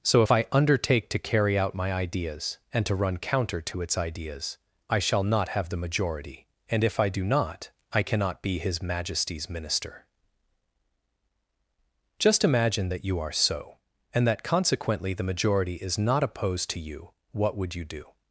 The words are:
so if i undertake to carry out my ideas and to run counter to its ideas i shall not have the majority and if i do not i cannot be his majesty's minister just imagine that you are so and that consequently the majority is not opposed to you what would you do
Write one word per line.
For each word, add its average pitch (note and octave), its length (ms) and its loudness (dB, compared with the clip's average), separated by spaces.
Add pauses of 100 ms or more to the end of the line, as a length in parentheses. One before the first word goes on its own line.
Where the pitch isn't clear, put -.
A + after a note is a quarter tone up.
so A#2+ 200 6
if A2 100 4
i A2+ 220 4
undertake C3+ 580 4
to G#2+ 80 -2
carry G#2 400 2
out G2 160 0
my F#2+ 180 -2
ideas F2 640 -4 (140)
and A2+ 140 0
to G2+ 80 0
run F#2 240 0
counter A#2 440 -2
to F2+ 200 -6
its - 160 -2
ideas E2 600 -6 (320)
i A2 100 2
shall G2 240 2
not G#2 260 2
have F2 200 -2
the F#2 60 -2
majority E2 720 -4 (220)
and A2 140 2
if A2+ 160 2
i G#2 100 4
do F#2+ 140 -2
not G2+ 460 -2 (220)
i G#2 120 2
cannot G2+ 380 0
be F#2 160 -2
his E2+ 240 -4
majesty's F2 680 -4
minister - 560 -6 (2250)
just G#3+ 240 4
imagine A#2 460 4
that F2+ 160 -4
you F#2 140 0
are D#2 140 -6
so - 440 -2 (360)
and B2 140 4
that A2+ 160 0
consequently A2 720 0
the F2+ 100 -4
majority F#2 540 0
is F#2+ 220 -4
not B2 240 2
opposed G2 480 -2
to - 80 -6
you D#2 320 -10 (220)
what G#2 240 0
would F#2 180 -4
you F2 100 -6
do D#2 200 -10 (260)